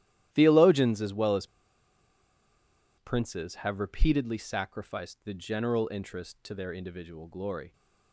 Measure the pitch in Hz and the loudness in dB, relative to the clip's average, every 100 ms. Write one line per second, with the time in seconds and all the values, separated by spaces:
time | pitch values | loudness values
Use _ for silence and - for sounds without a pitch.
0 | _ _ _ - 156 156 180 143 123 104 | _ _ _ 4 8 10 8 6 2 0
1 | 104 101 107 101 - _ _ _ _ _ | -4 -2 0 0 -4 _ _ _ _ _
2 | _ _ _ _ _ _ _ _ _ _ | _ _ _ _ _ _ _ _ _ _
3 | - 123 117 90 82 - 104 101 101 - | -6 -4 -4 -8 -12 -8 -8 -6 -8 4
4 | 156 143 120 113 - 104 95 - - 101 | 4 4 -2 -8 -6 -8 -8 -12 -12 -12
5 | 87 - 107 98 - 107 117 117 110 101 | -12 -14 -14 -12 -6 -4 -2 -2 -2 -6
6 | 95 90 87 - - 98 92 87 92 87 | -10 -14 -14 -20 -16 -12 -10 -10 -12 -14
7 | 82 80 82 92 101 87 - _ _ _ | -14 -16 -16 -10 -8 -8 -12 _ _ _
8 | _ | _